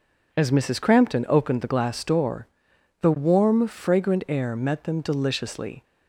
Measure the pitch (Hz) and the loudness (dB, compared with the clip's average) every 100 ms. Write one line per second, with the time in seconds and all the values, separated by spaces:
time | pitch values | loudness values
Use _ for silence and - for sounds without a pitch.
0 | _ _ _ - 139 139 127 123 - 233 | _ _ _ -2 2 2 0 -2 4 4
1 | 247 123 120 151 - 123 117 127 120 117 | 4 0 2 0 2 -4 -2 -2 -2 -6
2 | - 165 127 113 113 _ _ _ _ _ | -2 -2 -2 -6 -14 _ _ _ _ _
3 | 170 147 147 185 214 226 226 - - 185 | 0 2 2 4 4 2 0 -4 0 0
4 | 190 185 - 147 123 113 131 156 - 160 | 2 -2 -2 -4 -2 -2 -2 -4 -4 -4
5 | 151 143 135 - 117 - 113 123 _ _ | -2 -2 -2 -4 -8 -8 -10 -12 _ _